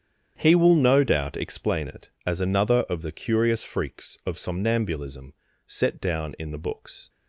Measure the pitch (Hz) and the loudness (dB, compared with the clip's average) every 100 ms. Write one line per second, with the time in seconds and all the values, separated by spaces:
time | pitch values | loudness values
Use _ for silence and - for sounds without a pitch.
0 | _ _ _ - 156 175 175 165 127 139 | _ _ _ 0 4 6 6 6 6 4
1 | 131 76 71 - - - 107 85 73 - | 4 0 0 -6 -8 -4 -2 0 -2 -10
2 | - _ - 87 92 98 107 120 - 85 | -18 _ -4 -2 0 2 2 2 0 -4
3 | 78 - - 113 117 113 - 98 73 - | -4 -8 -2 2 2 0 -4 -4 -4 -6
4 | - - - 85 - 87 107 117 101 76 | -16 -8 -8 -6 -4 -2 0 0 -2 -4
5 | 71 67 67 _ _ _ - - 131 - | -6 -10 -14 _ _ _ -12 -2 -2 0
6 | 92 80 78 - 78 76 80 - - - | -4 -2 -4 -6 -6 -4 -6 -6 -12 -18
7 | - _ | -18 _